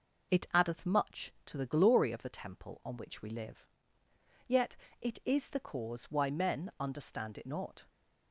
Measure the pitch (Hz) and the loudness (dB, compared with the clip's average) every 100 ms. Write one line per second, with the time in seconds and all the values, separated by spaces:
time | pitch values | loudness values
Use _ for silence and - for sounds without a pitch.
0 | _ _ _ 180 - 175 175 165 180 202 | _ _ _ 0 4 2 2 0 2 2
1 | - - - _ - 139 131 151 202 247 | 2 -8 -12 _ -8 -4 0 6 6 6
2 | 131 110 127 - - 92 98 - 127 120 | 4 -2 -8 -10 -12 -12 -12 -10 -8 -8
3 | - - 107 113 113 117 _ _ _ _ | -10 -10 -6 -6 -6 -12 _ _ _ _
4 | _ _ _ _ _ 254 247 - - - | _ _ _ _ _ 2 2 -6 -18 -6
5 | 240 - - 277 - 277 - 127 113 120 | -6 -4 0 2 2 -2 -4 -6 -4 -6
6 | - 147 139 147 185 131 180 _ 139 139 | -2 0 0 2 0 0 -6 _ -4 0
7 | - - 110 110 127 156 185 - - _ | 0 0 -6 -8 -6 -6 -6 -12 -20 _
8 | _ _ _ | _ _ _